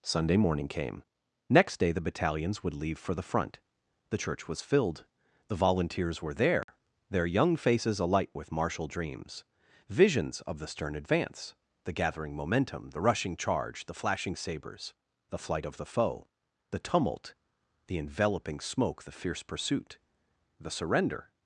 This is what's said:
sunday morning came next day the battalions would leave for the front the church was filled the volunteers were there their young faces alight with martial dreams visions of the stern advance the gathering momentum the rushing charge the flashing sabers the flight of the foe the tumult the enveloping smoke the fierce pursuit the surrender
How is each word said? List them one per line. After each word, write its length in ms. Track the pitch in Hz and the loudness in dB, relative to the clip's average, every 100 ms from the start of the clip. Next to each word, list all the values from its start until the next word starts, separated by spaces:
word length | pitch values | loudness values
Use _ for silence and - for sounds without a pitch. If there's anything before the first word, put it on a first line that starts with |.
sunday 320 | - - 80 | 0 0 4
morning 320 | 98 95 73 71 | 6 6 2 -2
came 360 | - 65 50 - _ _ _ _ | -4 -6 -8 -16 _ _ _ _
next 300 | 139 - - | 6 6 2
day 140 | 87 | 2
the 100 | 85 | 2
battalions 640 | 85 - 82 78 82 104 | -4 0 0 0 -2 -2
would 100 | 90 | -4
leave 240 | 73 78 78 | -4 -4 -4
for 160 | - | -4
the 140 | 82 - | -4 0
front 320 | 113 58 - _ _ _ _ _ | -2 -2 -8 _ _ _ _ _
the 80 | 107 | -6
church 300 | - 71 - | -4 -6 -6
was 160 | 80 | -8
filled 420 | - 143 104 76 - _ _ _ _ | 0 2 2 -4 -16 _ _ _ _
the 140 | 90 | 2
volunteers 640 | 92 92 85 - 85 80 | 4 4 0 0 -2 -2
were 100 | 80 | -6
there 400 | 73 143 143 - _ _ _ _ | 0 2 2 -4 _ _ _ _
their 160 | 95 85 | 0 2
young 280 | 92 165 | 4 4
faces 440 | 165 127 117 117 101 | 4 4 4 2 2
alight 320 | 87 98 - | 4 4 2
with 180 | 73 73 | -6 -4
martial 360 | 80 82 - 78 | 0 0 -2 -6
dreams 560 | 87 80 58 50 - _ _ _ - _ | -4 -6 -8 -12 -16 _ _ _ -20 _
visions 520 | 98 202 135 71 - - | 6 6 6 0 -4 -8
of 100 | 78 | -8
the 80 | |
stern 300 | 76 - 73 | -8 -4 -4
advance 580 | 76 73 165 - - - - _ _ | -4 0 0 0 -8 -16 -16 _ _
the 100 | - | -8
gathering 420 | 85 82 78 76 | 0 0 -2 -6
momentum 540 | 73 76 120 139 - 67 | -6 0 0 0 -4 -8
the 120 | 78 | 2
rushing 340 | 104 - 98 | 2 2 -2
charge 500 | 82 - 82 58 - | -4 0 0 -2 -8
the 80 | - | -12
flashing 420 | - 107 95 98 | -4 -2 -2 -4
sabers 600 | 85 - 78 - - - _ _ _ _ | -6 -6 -8 -10 -14 -16 _ _ _ _
the 80 | 95 | -10
flight 300 | - 80 76 | -2 -2 -4
of 100 | - | -8
the 80 | |
foe 400 | - - 107 62 - _ _ _ _ | -4 0 0 0 -12 _ _ _ _
the 80 | 95 | -8
tumult 560 | - 175 107 52 - - _ _ _ _ | 0 2 2 -2 -14 -20 _ _ _ _
the 140 | _ 87 | _ -4
enveloping 600 | 73 73 104 95 - 73 | -4 2 2 2 -4 -8
smoke 440 | - - 107 - | -4 0 0 -2
the 140 | - - | -14 -6
fierce 260 | 90 85 | -4 -4
pursuit 560 | - 80 - 139 - - _ _ _ _ _ _ | -8 -8 -4 -4 -6 -20 _ _ _ _ _ _
the 120 | 80 | -10
surrender 600 | - 82 135 190 - - _ | -6 0 2 2 -4 -12 _